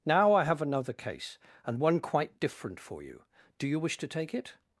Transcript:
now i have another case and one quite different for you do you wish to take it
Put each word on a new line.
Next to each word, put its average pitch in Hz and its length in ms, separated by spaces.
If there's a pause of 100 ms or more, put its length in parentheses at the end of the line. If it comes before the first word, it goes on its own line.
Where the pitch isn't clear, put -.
now 196 280
i 185 120
have 156 180
another 139 300
case - 440 (260)
and 117 160
one 160 200
quite - 400
different 104 400
for 76 240
you 65 220 (340)
do 139 80
you 147 120
wish 160 180
to 151 100
take 160 260
it 254 220 (240)